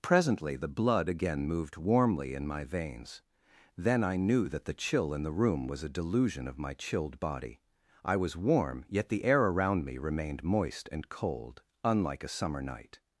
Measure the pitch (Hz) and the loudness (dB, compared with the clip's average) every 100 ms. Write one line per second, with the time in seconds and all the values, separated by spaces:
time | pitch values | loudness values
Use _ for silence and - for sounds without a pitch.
0 | - 180 160 107 76 67 76 71 117 110 | 6 4 6 2 0 -4 -4 0 4 4
1 | 82 85 90 73 73 82 78 - 85 120 | 2 0 0 0 0 0 -2 -4 2 4
2 | 123 82 67 69 73 73 71 87 80 60 | 4 2 -2 -4 -4 -4 -4 -4 -4 -8
3 | 60 - _ _ _ - - - 92 123 | -14 -18 _ _ _ -20 -18 -2 2 4
4 | 95 92 95 123 85 76 - - - 143 | 2 2 4 4 2 -2 -4 -4 0 0
5 | 78 73 78 80 117 76 65 69 76 71 | 0 -2 -2 2 2 2 -2 -6 -6 -4
6 | 85 113 123 73 65 65 71 69 - 101 | 0 2 2 0 -8 -6 -8 -8 -4 -2
7 | 76 69 82 67 58 57 _ _ _ _ | -2 -4 -4 -4 -8 -12 _ _ _ _
8 | - 95 90 80 104 160 73 64 - 98 | 0 0 0 0 2 2 2 -4 -2 -2
9 | - 110 123 139 107 87 95 95 69 64 | 0 -2 2 4 4 2 2 2 -2 -6
10 | 76 78 78 71 82 104 78 - - 78 | -2 -2 -2 -4 0 2 0 -6 -8 -8
11 | - - 95 62 58 - _ _ 117 110 | -8 -6 -4 -4 -10 -16 _ _ 2 2
12 | 82 69 - - 82 71 67 58 57 - | 2 -2 -8 -4 -4 -2 -6 -8 -14 -20
13 | _ _ | _ _